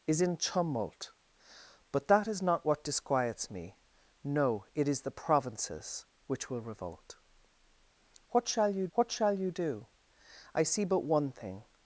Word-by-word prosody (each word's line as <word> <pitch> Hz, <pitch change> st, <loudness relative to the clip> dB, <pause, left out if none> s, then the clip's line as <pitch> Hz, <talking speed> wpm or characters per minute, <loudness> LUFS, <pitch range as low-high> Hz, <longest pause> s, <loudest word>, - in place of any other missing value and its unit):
"Is 155 Hz, +2 st, +3 dB
in 180 Hz, -1 st, +2 dB
tumult; 160 Hz, -, -1 dB, 0.8 s
but 140 Hz, 0 st, -1 dB
that 205 Hz, +1 st, +7 dB
is 210 Hz, -3 st, -3 dB
not 175 Hz, -3 st, +2 dB
what 150 Hz, -1 st, +2 dB
disquiets 130 Hz, -6 st, 0 dB
me." 90 Hz, -1 st, -12 dB, 0.4 s
"No, 140 Hz, -8 st, +1 dB
it 145 Hz, -1 st, +1 dB
is 140 Hz, -3 st, +1 dB
the 135 Hz, -, -6 dB
provinces." 125 Hz, -, -1 dB, 0.2 s
"Which 135 Hz, -, -4 dB
will 125 Hz, -3 st, -5 dB
revolt." 100 Hz, -7 st, -11 dB, 1.1 s
"What 240 Hz, -1 st, +3 dB
shall 215 Hz, -3 st, +3 dB
you 190 Hz, -2 st, -1 dB
what 240 Hz, -1 st, +3 dB
shall 210 Hz, -3 st, +3 dB
you 190 Hz, -2 st, -2 dB
do?" 160 Hz, -, -4 dB, 0.7 s
"I 160 Hz, -, +4 dB
see 160 Hz, +7 st, +2 dB
but 190 Hz, -1 st, +2 dB
one 150 Hz, -3 st, +1 dB
thing." 100 Hz, -3 st, -12 dB
150 Hz, 150 wpm, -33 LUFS, 125-185 Hz, 1.1 s, that